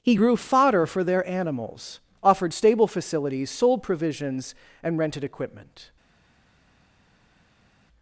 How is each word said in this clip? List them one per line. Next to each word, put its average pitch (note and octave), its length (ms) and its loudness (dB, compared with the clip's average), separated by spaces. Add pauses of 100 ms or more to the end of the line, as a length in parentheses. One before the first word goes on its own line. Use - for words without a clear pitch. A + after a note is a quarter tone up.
He A#3+ 140 4
grew A3 240 4
fodder B3+ 480 2
for F#3 180 -4
their F3+ 240 0
animals, E3 720 -8 (240)
offered F#3 300 4
stable A3 360 4
facilities, C#3 640 -4
sold B3 320 2
provisions, D3 720 -4 (280)
and E3 160 -2
rented D3+ 260 -4
equipment. - 680 -12 (2000)